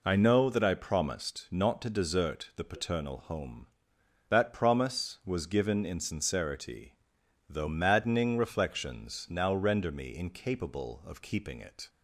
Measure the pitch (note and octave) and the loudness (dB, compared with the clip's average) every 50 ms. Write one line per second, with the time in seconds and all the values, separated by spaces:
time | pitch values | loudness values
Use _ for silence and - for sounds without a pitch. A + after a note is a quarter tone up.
0 | _ G2+ F#2+ G2 G#2 A#2 A#2+ B2+ C3 C3 A#2+ A#2+ G#2 G2 F#2 - - - G#2 F#2 | _ 4 4 6 8 8 8 6 6 4 2 4 4 4 2 2 0 0 2 2
1 | D#2+ C#2 A#1 - - - - - - _ E2+ F2+ G2 A2+ - - - A#2+ G#2+ G#2 | 2 0 -4 -6 -10 -12 -12 -12 -12 _ 0 2 2 2 2 0 -6 -4 -2 -2
2 | F2+ D#2 F2 F#2 E2+ D#2 - - - - _ - - - - - - - F2 E2 | -2 2 2 0 0 0 -2 -6 -12 -14 _ -12 -10 -10 -10 -10 -4 -4 -2 -4
3 | D2 C#2+ C2+ B1+ - - E2 D#2 C#2+ B1+ A#1 A#1 B1 _ _ _ _ _ _ _ | -2 -6 -10 -10 -8 -10 -8 -8 -8 -10 -12 -14 -18 _ _ _ _ _ _ _
4 | _ _ _ _ _ _ G#2 A2+ A#2+ A#2+ - - A#2 A#2 A#2+ B2 B2+ C3 - - | _ _ _ _ _ _ 2 2 2 2 -2 2 4 4 4 4 2 -2 -4 -6
5 | - - - _ _ F#2 F#2 E2+ D#2 E2 G2+ G#2 G2 G#2+ G#2 G#2 G#2 E2 F2+ E2+ | -8 -8 -12 _ _ -2 -2 -2 -2 2 2 2 2 2 0 0 0 -2 -6 -6
6 | - - E2 D2+ - - - F#2 E2 D2 C#2 C2+ - - A#1 G#1+ - - _ _ | -6 -6 -6 -4 -2 -2 0 0 -2 -2 -4 -8 -10 -12 -12 -14 -14 -20 _ _
7 | _ _ _ _ _ _ _ _ _ - C#2+ D2+ D2+ D#2 D#2 D#2+ F2 F#2 G#2 A2 | _ _ _ _ _ _ _ _ _ -8 -6 -4 -2 -2 -2 2 4 6 4 4
8 | A2 A#2 A#2 A#2+ A#2+ A#2+ A#2 A#2 A#2 - - G#2+ F#2+ E2+ - - - C#2+ B1 A1 | 4 2 2 2 2 2 2 0 0 0 2 0 0 0 0 -6 -8 -8 -8 -10
9 | G#1+ A1+ - - - - F2 F2 F2+ F#2+ G2 F#2+ F#2+ G#2 G#2 G#2 F2+ E2 D2 C#2 | -12 -12 -12 -14 -12 -8 -2 0 2 2 2 2 2 2 2 2 0 -2 -4 -6
10 | C2 B1+ A#1 D2+ F2+ F2 - - - B2+ C3 B2 - D2 B1 C#2 C2 A#1+ A#1 - | -8 -8 -8 -6 -8 -8 -8 -6 -4 -4 -4 -4 -4 -6 -6 -8 -8 -8 -10 -12
11 | - E2+ D#2+ - - - - G2+ - - C2+ A#1 G#1 - _ - - - _ _ | -14 -16 -16 -16 -10 -6 -6 -4 -4 -6 -12 -12 -14 -16 _ -18 -18 -18 _ _